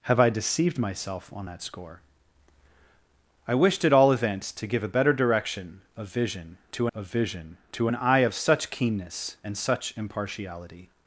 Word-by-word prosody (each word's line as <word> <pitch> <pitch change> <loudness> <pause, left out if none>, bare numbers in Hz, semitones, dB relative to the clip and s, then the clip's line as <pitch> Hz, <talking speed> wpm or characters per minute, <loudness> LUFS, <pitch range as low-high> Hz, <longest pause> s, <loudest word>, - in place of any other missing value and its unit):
Have 125 0 +2
I 125 -2 +8
deceived 155 +9 0
myself 95 -5 -5
on 100 -2 -10
that 90 -1 -13
score? 85 -1 -12 1.5
I 120 - 0
wished 190 +7 +4
at 160 -3 +4
all 135 0 +9
events 110 -6 -2
to 110 - -8
give 115 -1 -2
a - - -4
better 135 +4 +4
direction 110 - -1 0.2
of 105 -4 -11
vision 90 -8 -4
to 120 - -1
of 100 -4 -11
vision 90 -8 -4
to 115 - -1
an 115 - +1
eye 125 +2 +4
of 120 -2 +3
such 155 -1 +2
keenness 105 -8 -4
and 105 -1 -8
such - - -2
impartiality. 95 -5 -9
110 Hz, 170 wpm, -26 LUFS, 95-125 Hz, 1.5 s, all